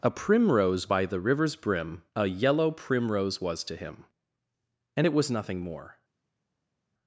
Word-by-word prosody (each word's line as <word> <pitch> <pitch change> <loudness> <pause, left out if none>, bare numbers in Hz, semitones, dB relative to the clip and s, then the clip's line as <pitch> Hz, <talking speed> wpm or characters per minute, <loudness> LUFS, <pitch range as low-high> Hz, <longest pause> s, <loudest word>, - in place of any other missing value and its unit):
"A - - +4
primrose 105 - +3
by 95 -1 +2
the 95 -1 -4
river's 145 - +1
brim 85 - -4
A 105 -2 +1
yellow 140 +12 +2
primrose 115 -11 -2
was 85 -2 -3
to - - -8
him, - - -13 0.9
And 150 +4 +3
it 175 - +3
was 150 -1 +2
nothing 105 -5 -4
more." 85 -3 -11
105 Hz, 145 wpm, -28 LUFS, 95-150 Hz, 0.9 s, A